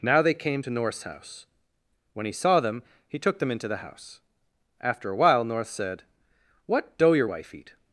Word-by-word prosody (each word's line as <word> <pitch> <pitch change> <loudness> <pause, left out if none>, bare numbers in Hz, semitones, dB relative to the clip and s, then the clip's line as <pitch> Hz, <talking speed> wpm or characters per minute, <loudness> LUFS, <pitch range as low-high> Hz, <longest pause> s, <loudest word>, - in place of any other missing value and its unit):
Now 155 - +6
they 165 0 +4
came 145 -3 -3
to 130 -2 -8
North's 115 -2 -3
house. - - -14 0.7
When 105 0 -7
he 105 - -5
saw 180 -1 +4
them 115 0 -4 0.2
he 150 - -8
took 195 +2 0
them 130 - -1
into 115 -2 -5
the 105 -2 -4
house. - - -16 0.6
After - - -3
a 95 - -6
while, 120 -1 +6
North 115 -1 -4
said, 95 -4 -7 0.6
"What - - -2
doe 165 +1 +7
your 145 - +3
wife - - -8
eat?" - - -19
120 Hz, 195 wpm, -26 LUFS, 110-155 Hz, 0.7 s, doe